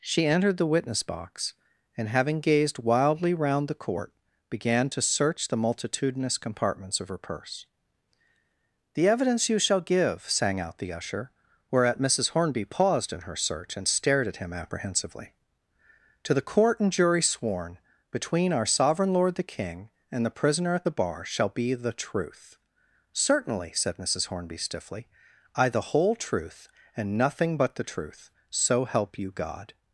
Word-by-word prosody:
She 165 - +2
entered 180 +6 +4
the 175 - +2
witness 150 -9 +1
box, - - -6 0.4
and, 115 -2 -5
having 150 +6 +1
gazed 150 -2 +3
wildly 145 +9 +3
round 145 -2 0
the 155 - -5
court, - - -6 0.4
began 120 +3 +1
to 135 - -5
search 150 +3 +2
the 125 - -1
multitudinous 130 +3 -1
compartments 100 -2 -3
of 95 - -11
her 95 - -7
purse. - - -11 1.3
"The 175 +7 +4
evidence 240 0 +3
you 215 -2 +3
shall 195 0 +4
give," 180 0 0
sang 95 -1 +2
out 85 -3 -7
the 90 -4 -8
usher 85 - -8 0.4
whereat 125 -1 +3
Missus 135 -1 +4
Hornby 150 -10 0
paused 170 - +1
in - - -9
her - - -12
search - - -2
and - - -4
stared 140 -3 +4
at 100 - -6
him 90 -3 -9
apprehensively 90 +2 -5 0.9
"to - - +2
the 140 - +1
court 225 +2 +3
and 195 -4 +2
jury 175 -1 +4
sworn, 90 - 0 0.3
between 175 +1 0
our 110 -1 +1
Sovereign 190 - +4
Lord 180 -1 +3
the 180 - -2
King 95 - -9 0.2
and 120 -2 -2
the 115 - -1
prisoner 175 +4 +1
at 180 0 -2
the 175 - 0
bar 85 - -3
shall 100 - 0
be 120 +5 -2
the 120 -2 -3
truth," - - -7 0.5
"Certainly," 180 - +1
said - - 0
Missus - - 0
Hornby 85 -2 -9
stiffly, - - -7 0.5
"I"" 130 0 +4
the 110 - -3
whole 185 +10 +4
truth, - - -6 0.3
and 105 -2 -4
nothing 155 +6 +1
but 130 -5 0
the - - -4
truth; - - -10 0.2
so 125 +1 +3
help 105 -4 -2
you 95 -1 -7
God!" - - -9
135 Hz, 165 wpm, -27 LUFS, 110-170 Hz, 1.3 s, entered